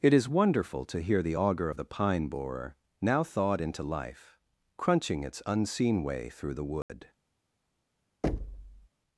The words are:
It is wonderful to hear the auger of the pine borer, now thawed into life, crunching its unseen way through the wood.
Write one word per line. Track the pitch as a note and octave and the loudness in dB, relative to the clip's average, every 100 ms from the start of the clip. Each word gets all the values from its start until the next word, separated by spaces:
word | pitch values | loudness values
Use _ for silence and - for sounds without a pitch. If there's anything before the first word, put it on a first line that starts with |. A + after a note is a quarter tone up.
It | C#3+ | 8
is | C#3 A#2 | 6 6
wonderful | D#3+ G#3 C3 - C2+ | 4 4 4 0 -6
to | - F2+ | -4 -4
hear | E2+ G2+ | 2 2
the | E2 | 2
auger | E2 G2+ F2 E2 | 2 2 2 -2
of | C#2+ | -4
the | |
pine | C#2 - G2+ F2+ D2 | -8 -2 0 2 0
borer, | C#2 C2+ B1+ B1+ - _ _ | -4 -6 -6 -10 -14 _ _
now | G2+ C#3 | 0 0
thawed | D#3+ - G2 G2 | 0 0 0 0
into | D#2+ D#2+ | -2 -4
life, | D2 D#2 B1 - - _ _ _ _ | -6 -6 -6 -14 -20 _ _ _ _
crunching | - - F3 - D#2 | -4 2 2 2 -4
its | C#2 - | -4 -8
unseen | - G#2+ G#2 - A#2+ G2+ | -2 0 0 0 2 2
way | C#2+ C2 A#1 | 0 -4 -8
through | - D2+ | -8 -8
the | C#2 | -6
wood. | D2 D2+ - - - _ _ _ _ _ _ _ _ _ _ _ - - - - - - - _ _ | -4 -6 -8 -14 -20 _ _ _ _ _ _ _ _ _ _ _ -2 -2 -6 -12 -16 -20 -20 _ _